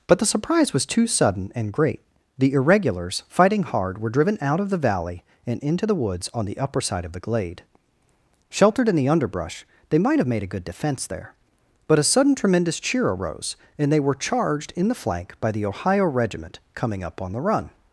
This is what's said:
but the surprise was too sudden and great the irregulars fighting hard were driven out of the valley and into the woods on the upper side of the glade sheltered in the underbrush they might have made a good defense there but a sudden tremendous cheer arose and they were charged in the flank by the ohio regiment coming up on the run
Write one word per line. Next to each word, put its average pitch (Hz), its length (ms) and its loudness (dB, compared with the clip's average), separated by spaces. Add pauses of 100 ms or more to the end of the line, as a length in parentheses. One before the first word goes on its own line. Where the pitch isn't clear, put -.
but 185 120 8
the 226 60 0
surprise 311 480 0
was 135 120 0
too 233 220 0
sudden 101 480 0
and 107 180 -4
great 147 280 0 (360)
the 131 160 2
irregulars 135 760 2
fighting 196 340 4
hard 95 360 -2
were 113 100 -2
driven 151 320 2
out 143 180 0
of 202 100 -4
the 190 80 -2
valley 90 460 -2 (220)
and 120 160 -4
into 165 240 -2
the 214 100 0
woods 98 380 -4
on 117 120 -2
the 104 120 -8
upper 135 240 -2
side 87 240 -4
of 82 80 -12
the 90 60 -10
glade 104 440 -4 (880)
sheltered 220 400 4
in 185 60 2
the 135 140 2
underbrush 98 560 -2 (240)
they 156 100 4
might 277 200 2
have 180 80 0
made 117 180 -2
a 90 100 -8
good 92 120 -6
defense - 420 -6
there 87 260 -12 (540)
but 156 120 6
a 147 40 2
sudden 277 320 4
tremendous 175 440 2
cheer 254 300 -2
arose 92 460 -6 (220)
and 147 140 0
they 156 80 4
were 139 160 2
charged 160 600 -2
in 180 120 0
the 247 80 0
flank 90 460 -4
by 113 100 0
the 104 140 -2
ohio 190 400 0
regiment 113 540 -2 (160)
coming 104 280 -4
up - 180 -10
on 92 120 -6
the 117 80 -6
run 156 300 -2 (220)